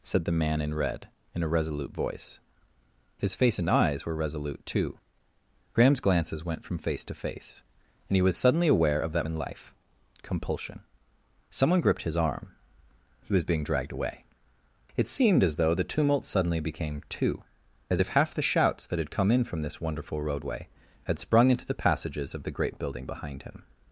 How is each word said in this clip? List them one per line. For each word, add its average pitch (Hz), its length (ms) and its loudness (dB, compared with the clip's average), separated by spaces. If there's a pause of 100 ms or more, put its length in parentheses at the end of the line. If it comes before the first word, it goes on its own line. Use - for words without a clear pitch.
said 87 220 0
the 90 60 0
man 78 300 2
in 76 120 -2
red 69 340 -4 (260)
in 87 100 -2
a 80 40 0
resolute 78 460 -2
voice. - 460 -6 (760)
His - 180 -2
face 123 240 2
and 87 100 0
eyes 92 360 0
were 82 100 -4
resolute, 76 500 -4
too. - 320 -2 (760)
Graham's 135 260 6
glances 82 460 0
went 82 200 -6
from 87 140 -6
face - 260 -4
to - 80 -8
face, - 480 -8 (480)
and 98 60 0
he 95 60 6
was 92 140 4
suddenly 156 320 2
aware 80 320 4
of 76 140 -4
that 82 140 -2
in 80 140 -4
life, - 360 -8 (500)
compulsion. - 600 -4 (680)
Someone 170 300 2
gripped 117 220 2
his 80 140 -2
arm... 80 360 0 (720)
He - 120 -4
was 90 100 2
being 80 180 0
dragged 69 300 -2
away. 67 320 -6 (720)
It 120 100 0
seemed 190 380 4
as 78 100 2
though 82 220 2
the 90 80 0
tumult 143 420 0
suddenly 85 320 2
became 78 500 -4
two, - 360 -2 (440)
as 92 140 2
if 92 100 2
half 151 240 2
the 156 80 -4
shouts - 440 0
that 82 140 -2
had 78 120 -4
come 101 200 2
in 123 120 2
from 85 160 -4
this 76 220 -4
wonderful 76 420 -4
roadway 69 460 -4 (340)
had 82 160 -2
sprung 123 320 6
into 120 140 0
the - 80 -4
passages 73 600 0
of 73 100 -8
the - 80 -4
great 73 280 -2
building 67 260 -6
behind 71 380 -8
him. - 200 -14 (280)